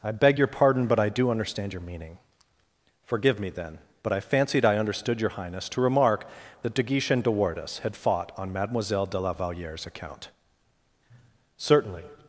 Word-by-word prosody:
"I 105 - -3
beg 140 +6 +5
your 140 -1 +5
pardon, 135 -3 +3
but 115 -1 +3
I 105 -1 +3
do 125 +4 +1
understand 105 -3 -3
your 95 - -9
meaning." 85 0 -13 0.9
"Forgive 135 -5 +2
me, 100 -2 -5
then; 85 -3 -11 0.2
but 110 -3 -2
I 95 - 0
fancied 140 +3 +1
I 105 -1 +5
understood 110 +2 -2
your 110 -1 0
highness 90 -1 -8
to 125 - -3
remark 125 -4 +3 0.4
that 120 - -4
De 130 - +1
Guiche 135 +3 0
and 125 -3 +3
De 120 - +2
Wardes 105 -1 -2
had - - -5
fought - - -1
on 95 0 -8
Mademoiselle 100 0 -2
de 95 - -5
la 95 -1 -2
Valliere's 85 -3 -7
account?" - - -13 1.3
"Certainly." 105 - +2
105 Hz, 180 wpm, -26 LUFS, 95-125 Hz, 1.3 s, beg